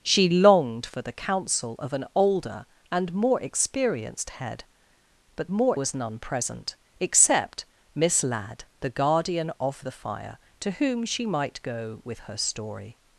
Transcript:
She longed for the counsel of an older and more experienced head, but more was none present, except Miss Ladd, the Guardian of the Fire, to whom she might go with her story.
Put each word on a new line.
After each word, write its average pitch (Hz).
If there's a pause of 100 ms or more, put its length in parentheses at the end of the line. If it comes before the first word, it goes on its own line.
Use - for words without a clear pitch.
She 185
longed 170
for -
the 120
counsel 165
of 131
an 135 (100)
older 190 (260)
and 180
more 214
experienced -
head, 117 (720)
but 156
more 220
was 139
none 113
present, 117 (240)
except - (280)
Miss 160
Ladd, 113 (160)
the 135
Guardian 160
of 135
the 131
Fire, 104 (220)
to 202
whom 240
she 240
might 151
go 113
with 120
her 107
story. 107 (220)